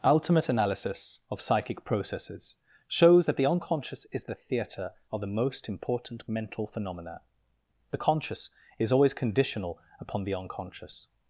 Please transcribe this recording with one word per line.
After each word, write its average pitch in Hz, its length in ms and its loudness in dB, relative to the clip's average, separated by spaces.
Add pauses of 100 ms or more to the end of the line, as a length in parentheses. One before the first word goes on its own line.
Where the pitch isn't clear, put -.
Ultimate 156 460 4
analysis 101 680 -2 (100)
of 101 120 -6
psychic - 440 0
processes - 680 -4 (320)
shows 175 400 8
that - 100 0
the 135 120 2
unconscious 160 640 -2
is - 120 -6
the - 120 -8
theater 104 560 -4 (180)
of 104 140 -4
the 101 60 -4
most 113 420 -2
important 117 580 -6
mental 110 400 -6
phenomena. 87 540 -8 (680)
The - 60 -4
conscious - 520 0 (280)
is 113 140 2
always 135 220 6
conditional 98 680 0 (220)
upon 98 240 -4
the 98 80 -2
unconscious." 92 760 -10 (220)